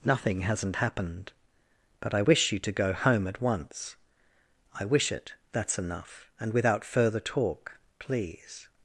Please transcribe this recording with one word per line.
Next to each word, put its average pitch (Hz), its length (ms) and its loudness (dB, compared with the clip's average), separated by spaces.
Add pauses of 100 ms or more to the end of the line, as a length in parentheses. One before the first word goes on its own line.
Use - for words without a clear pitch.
"Nothing 113 380 2
hasn't 98 360 0
happened, 92 580 -4 (680)
but - 160 -4
I 104 80 4
wish - 320 4
you 104 60 -2
to 101 140 -4
go 95 200 2
home 107 340 4
at 95 140 -8
once.... 113 560 -4 (840)
I 98 60 -6
wish 131 260 2
it; - 220 -8 (200)
that's - 260 -2
enough, 87 500 -8 (100)
and 110 140 -4
without 113 320 2
further 113 360 2
talk, - 580 -2 (200)
please." - 680 -6 (160)